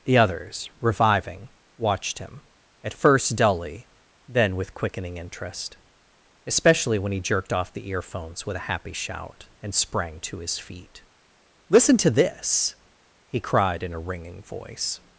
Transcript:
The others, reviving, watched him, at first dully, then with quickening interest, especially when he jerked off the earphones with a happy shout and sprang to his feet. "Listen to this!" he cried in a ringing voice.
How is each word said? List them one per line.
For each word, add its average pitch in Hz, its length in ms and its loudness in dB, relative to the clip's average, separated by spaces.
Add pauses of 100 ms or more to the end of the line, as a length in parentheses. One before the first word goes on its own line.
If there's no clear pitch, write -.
The 127 140 4
others, 90 520 2 (100)
reviving, 104 680 2 (280)
watched 104 420 -2
him, - 220 -14 (420)
at 110 100 -6
first 135 440 4
dully, 95 520 0 (400)
then 110 280 2
with 92 180 -4
quickening 90 440 -6
interest, - 580 -10 (720)
especially 127 520 2
when 98 140 -2
he 95 80 -2
jerked 95 320 -2
off 90 220 -2
the 107 140 -10
earphones 87 580 -8
with 95 100 -6
a 90 40 -8
happy 87 320 -6
shout - 560 -12 (140)
and 104 120 -8
sprang 82 460 -4
to - 180 -10
his 85 200 -6
feet. - 460 -16 (640)
"Listen 247 300 8
to 165 120 4
this!" - 680 0 (520)
he 120 120 -2
cried 95 440 2
in 85 80 -6
a 82 80 -6
ringing 87 420 -10
voice. - 580 -10 (180)